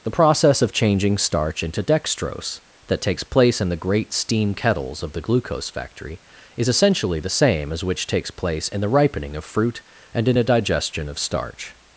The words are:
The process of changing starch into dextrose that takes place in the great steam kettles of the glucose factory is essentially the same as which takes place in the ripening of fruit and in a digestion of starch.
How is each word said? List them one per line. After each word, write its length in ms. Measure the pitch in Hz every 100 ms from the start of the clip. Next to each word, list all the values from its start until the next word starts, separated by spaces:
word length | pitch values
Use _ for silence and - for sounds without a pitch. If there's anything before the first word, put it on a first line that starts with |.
The 80 | 113
process 500 | - 156 147 151 135
of 100 | 117
changing 460 | - 107 98 101 101
starch 460 | - 82 78 -
into 200 | 82 110
dextrose 760 | 98 156 - - - - - - _ _ -
that 140 | -
takes 220 | - 90
place 380 | - 135 123 -
in 80 | 92
the 60 |
great 380 | 85 92 104 107
steam 400 | - - 110 104
kettles 500 | 98 117 98 65 76
of 100 | 80
the 80 | 71
glucose 480 | 80 120 - 65 -
factory 520 | - 65 - 69 82 _ - - -
is 120 | 120
essentially 520 | 123 202 190 98 80
the 100 | 85
same 420 | - 143 82 73
as 120 | 82
which 240 | 92 90 -
takes 240 | 95 -
place 360 | - 90 78 -
in 140 | 98
the 80 | 104
ripening 460 | 135 147 - 71 76
of 80 |
fruit 380 | - - 117 - - - -
and 140 | 110 113
in 100 | 123
a 80 |
digestion 640 | 117 117 104 78 - - 73
of 100 | 71
starch. 560 | - 71 60 - - - _